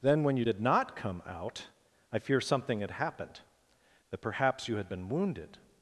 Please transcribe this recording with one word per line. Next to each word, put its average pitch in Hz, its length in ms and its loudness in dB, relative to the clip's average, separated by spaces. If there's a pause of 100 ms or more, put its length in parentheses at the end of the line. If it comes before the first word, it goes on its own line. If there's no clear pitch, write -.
Then 147 220 6
when 139 140 4
you 120 80 2
did 110 180 2
not 160 360 2
come 90 300 -4
out 87 420 -10 (440)
I 113 60 0
fear 135 220 2
something 117 400 0
had 95 120 -6
happened, - 500 -6 (680)
that - 120 -8
perhaps 127 460 0
you 113 80 -2
had 98 120 -4
been 92 200 -6
wounded. 135 500 -4 (240)